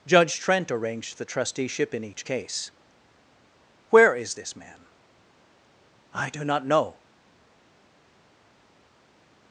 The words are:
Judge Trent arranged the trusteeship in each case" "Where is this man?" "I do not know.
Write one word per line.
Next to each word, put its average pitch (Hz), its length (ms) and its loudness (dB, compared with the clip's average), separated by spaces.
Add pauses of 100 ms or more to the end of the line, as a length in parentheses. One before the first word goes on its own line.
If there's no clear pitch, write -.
Judge 170 340 4
Trent 185 320 0
arranged 113 460 -6
the 120 80 -8
trusteeship 135 680 -4
in 113 100 -8
each 104 220 -14
case" - 480 -8 (1160)
"Where 226 260 8
is 117 200 -8
this - 220 -12
man?" 85 320 -20 (1300)
"I 127 160 -6
do 147 160 -10
not 143 220 -2
know. 135 340 2 (2500)